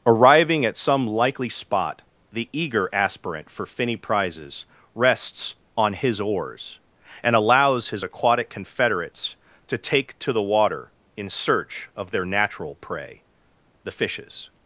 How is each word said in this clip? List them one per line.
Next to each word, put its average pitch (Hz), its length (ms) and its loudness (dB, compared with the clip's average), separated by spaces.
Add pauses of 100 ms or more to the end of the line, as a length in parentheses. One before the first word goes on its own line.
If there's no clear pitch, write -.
Arriving 143 600 6
at 107 100 -2
some 139 300 0
likely 120 440 -2
spot - 520 -4 (300)
the 110 200 -8
eager 117 400 -2
aspirant 92 580 -4
for - 160 -8
finny 120 300 -4
prizes 87 720 -4 (300)
rests - 600 0 (220)
on 107 160 2
his 110 260 -2
oars, 92 600 -6 (420)
and 117 140 4
allows 123 540 4
his 104 140 -6
aquatic 120 480 0
confederates 98 880 -4 (320)
to 123 100 -4
take - 420 -2
to - 120 -4
the 110 120 0
water 101 500 0 (240)
in 101 120 -10
search - 680 -4
of 98 140 -8
their 95 140 -2
natural 95 500 -4
prey, - 480 -12 (600)
the 95 80 -8
fishes. - 640 -8 (140)